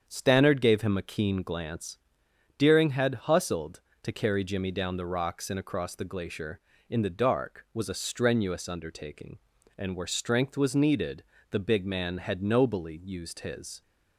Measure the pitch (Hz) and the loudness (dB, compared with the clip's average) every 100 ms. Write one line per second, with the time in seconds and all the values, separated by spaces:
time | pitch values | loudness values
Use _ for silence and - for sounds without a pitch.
0 | _ - - 131 147 135 120 107 110 98 | _ 0 6 8 8 6 4 4 2 0
1 | - - 101 95 90 85 80 80 - - | -2 0 0 0 -2 -6 -6 -8 -12 -16
2 | _ _ _ _ _ - 143 156 160 131 | _ _ _ _ _ 2 6 6 4 2
3 | 135 123 - 165 - 87 78 - _ _ | 0 -2 2 2 2 -4 -4 -12 _ _
4 | - - 107 101 92 98 95 90 92 92 | -8 -2 0 0 0 -2 -2 -2 -4 -4
5 | 87 90 85 - - 95 - 95 87 - | -4 -2 -2 -4 -8 -8 -4 -6 -6 -8
6 | 92 95 85 - 80 82 _ _ _ 120 | -8 -6 -8 -8 -10 -10 _ _ _ -2
7 | 101 87 127 85 62 - _ 113 104 - | -2 0 0 0 -4 -14 _ -6 -4 -4
8 | - - 120 117 98 85 - 87 80 - | -8 0 2 4 2 -2 -6 -8 -10 -12
9 | 76 - - - _ _ _ - 95 87 | -14 -14 -18 -18 _ _ _ -8 -6 -6
10 | 85 - - 120 139 - 139 143 147 135 | -4 -4 0 2 2 0 2 4 4 2
11 | 78 69 _ _ _ 110 92 110 95 95 | -2 -6 _ _ _ -4 0 0 0 -2
12 | 90 90 - 92 101 120 131 98 82 80 | -2 -4 -4 -2 2 4 4 0 -6 -12
13 | 95 92 85 - 92 69 90 - _ _ | -10 -10 -10 -10 -10 -10 -12 -16 _ _
14 | _ | _